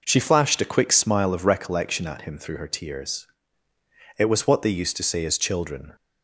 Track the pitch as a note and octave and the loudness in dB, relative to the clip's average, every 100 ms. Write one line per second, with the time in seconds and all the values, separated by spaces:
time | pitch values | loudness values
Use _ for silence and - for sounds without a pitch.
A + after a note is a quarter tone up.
0 | - C3+ - D#3 C#3+ - - - B2 - | 2 0 4 4 4 0 0 0 4 2
1 | - G#2 F#2+ F2+ F#2 F#2+ - F2 E2+ - | 4 2 2 2 2 2 0 -4 -2 -6
2 | E2+ D2 - D2 - D#2 D#2 - D#2+ C2+ | -6 -8 -12 -12 -10 -10 -8 -8 -8 -8
3 | - - - _ _ _ _ _ _ _ | -8 -10 -12 _ _ _ _ _ _ _
4 | - - A2 G#2+ - C#3 A2 F2+ F2 - | -20 0 2 4 4 4 2 0 -4 -4
5 | F#2 F2 D#2+ - - F#2 D#2+ C#2 C2+ - | -4 -2 -2 -2 -2 -2 -4 -8 -14 -20
6 | _ _ | _ _